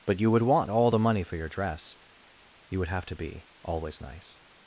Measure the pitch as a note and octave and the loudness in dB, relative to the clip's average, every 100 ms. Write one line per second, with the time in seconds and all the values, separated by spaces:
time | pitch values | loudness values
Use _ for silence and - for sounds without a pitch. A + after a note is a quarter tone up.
0 | - F#2+ A2 A2+ A#2 D#3 - G#2+ A#2+ A2+ | 0 2 4 4 4 2 2 4 4 4
1 | A2+ A2 F2 E2+ D#2+ - G2 D2+ - - | 4 2 -2 -6 -6 -4 -4 -4 -10 -12
2 | - - - - - - - F#2+ F2 F#2+ | -18 -20 -20 -20 -20 -20 -8 -4 -2 -4
3 | - E2+ E2 E2 - - - E2 D#2+ - | -6 -8 -8 -10 -18 -14 -6 -6 -6 -8
4 | C#2+ D#2 - - - - | -12 -14 -16 -18 -20 -20